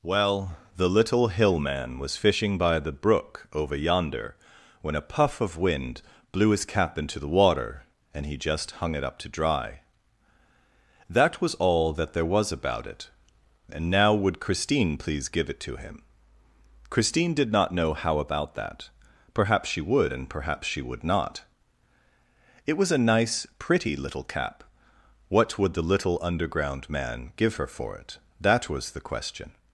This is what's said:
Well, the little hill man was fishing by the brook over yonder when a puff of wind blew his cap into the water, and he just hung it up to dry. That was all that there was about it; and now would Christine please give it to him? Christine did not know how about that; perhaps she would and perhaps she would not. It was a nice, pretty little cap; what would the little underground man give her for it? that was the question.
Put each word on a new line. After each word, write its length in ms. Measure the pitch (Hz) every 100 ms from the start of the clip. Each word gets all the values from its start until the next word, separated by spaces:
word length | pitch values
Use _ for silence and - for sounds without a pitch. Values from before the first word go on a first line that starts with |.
Well, 540 | 107 101 101 101 95 82 - 90
the 120 | 90
little 380 | 101 113 123 117
hill 320 | 92 104 85
man 400 | 69 67 62 64
was 180 | 69 -
fishing 400 | 107 - 104 95
by 220 | 87 82
the 120 | 76
brook 540 | 69 104 104 - - -
over 220 | 76 73
yonder 600 | 71 80 90 80 64 55 - _ - - _
when 140 | 78
a 120 | 76 -
puff 340 | - 147 -
of 180 | 104 80
wind 420 | 92 73 64 58 - - _
blew 180 | 92 107
his 160 | 101
cap 320 | - 104 85 -
into 220 | 73 80
the 80 | 71
water, 580 | 87 98 71 58 65 _ _ _
and 140 | 73
he 100 | 73
just 360 | 71 78 78 -
hung 240 | - 85
it 80 | 76
up 160 | 65 -
to 100 | -
dry. 520 | - 80 73 55 - _ _ _ _ _ _ _ _ _ _ _ _ -
That 320 | 90 156 -
was 140 | 170
all 380 | - 92 85 80
that 200 | 78 78
there 120 | 85
was 260 | 82 101 104
about 360 | 71 67 58 50
it; 240 | - - _ _ _ _ _ -
and 200 | 73 85
now 240 | 95 104
would 240 | 107 95 85
Christine 580 | - 92 - 143 92 71
please 300 | - 73 65
give 240 | 85 71
it 80 | 69
to 160 | -
him? 260 | 60 - - _ _ _ _ _ _ _ - -
Christine 460 | - 110 160 170
did 160 | 151 120
not 200 | 104 92
know 220 | 90 82
how 240 | 78 82 76
about 380 | 71 76 73
that; 340 | - 50 50 - _ _ _ _
perhaps 340 | - 101 104 -
she 120 | -
would 320 | 78 135 78
and 180 | 64 65
perhaps 360 | 76 71 71 -
she 140 | -
would 240 | 62 60
not. 380 | 80 95 - - _ _ _ _ _ _ _ _ _ _ _ _ -
It 120 | 160
was 120 | 185
a 160 | 151 113
nice, 400 | 113 113 - - _
pretty 400 | - 175 - 69
little 260 | 67 67
cap; 400 | - - 58 - - _ _ _ _ _ _
what 300 | 98 117 -
would 160 | 98
the 80 | 87
little 360 | 82 98 92 85
underground 680 | 87 85 80 76 71 67 -
man 460 | 73 64 60 60 -
give 200 | 110 -
her 120 | 67
for 300 | - 57 50
it? 200 | - - _ _
that 300 | 98 120 -
was 220 | 71 -
the 100 | -
question. 500 | - 62 - - - _ _